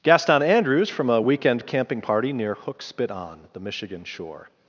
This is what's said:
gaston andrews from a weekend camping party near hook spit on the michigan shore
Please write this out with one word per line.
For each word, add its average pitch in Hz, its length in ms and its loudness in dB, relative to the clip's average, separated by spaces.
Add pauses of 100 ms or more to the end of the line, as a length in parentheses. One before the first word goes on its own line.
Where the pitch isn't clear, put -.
gaston 156 380 6
andrews 175 480 2
from 131 220 -2
a 117 100 4
weekend 123 480 2
camping 127 340 -4
party 110 320 -2
near 110 220 -4
hook - 300 -10
spit - 280 -6
on 87 300 -10 (140)
the 92 80 -14
michigan 98 420 -10
shore 80 460 -14 (200)